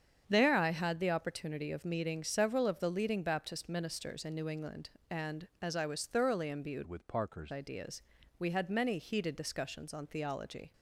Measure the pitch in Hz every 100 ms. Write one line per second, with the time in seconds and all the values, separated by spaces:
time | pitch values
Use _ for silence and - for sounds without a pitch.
0 | _ _ - 208 277 254 165 165 170 165
1 | 180 165 165 - 160 151 147 151 175 165
2 | 165 160 156 - 214 254 240 170 175 180
3 | 214 208 170 156 - 165 - 175 165 -
4 | - - 156 160 156 156 151 - 156 -
5 | _ 165 156 156 180 _ 175 165 151 143
6 | - 233 262 202 151 143 147 139 143 85
7 | - 117 107 - 76 139 139 131 - -
8 | - - - _ 175 180 180 214 247 180
9 | - 214 170 143 151 - 139 - 156 151
10 | 147 156 147 139 107 - - _